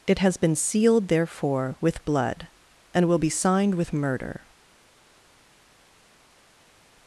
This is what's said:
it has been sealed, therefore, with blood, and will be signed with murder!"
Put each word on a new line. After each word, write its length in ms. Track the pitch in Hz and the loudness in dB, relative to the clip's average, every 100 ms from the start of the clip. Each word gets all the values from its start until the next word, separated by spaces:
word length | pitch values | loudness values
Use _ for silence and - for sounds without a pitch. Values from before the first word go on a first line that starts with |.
| - | 0
it 120 | 190 | 2
has 180 | 190 175 | 2 2
been 180 | 165 | 0
sealed, 520 | 156 - 214 226 226 185 | 0 0 2 4 2 2
therefore, 680 | 165 165 - 147 135 131 - | 0 0 -4 -4 -2 -4 -2
with 220 | 165 - - | -2 -2 -2
blood, 420 | 147 120 - - _ _ _ _ | -2 -2 -6 -14 _ _ _ _
and 140 | 180 175 | 0 2
will 100 | 170 | 2
be 120 | 156 | 0
signed 440 | - 190 190 202 | 0 0 2 0
with 200 | 180 170 | -2 -4
murder!" 520 | 151 143 127 - - - _ _ _ _ _ _ _ _ _ _ _ _ _ _ _ _ _ _ _ _ _ _ _ _ _ | -4 -4 -4 -8 -14 -18 _ _ _ _ _ _ _ _ _ _ _ _ _ _ _ _ _ _ _ _ _ _ _ _ _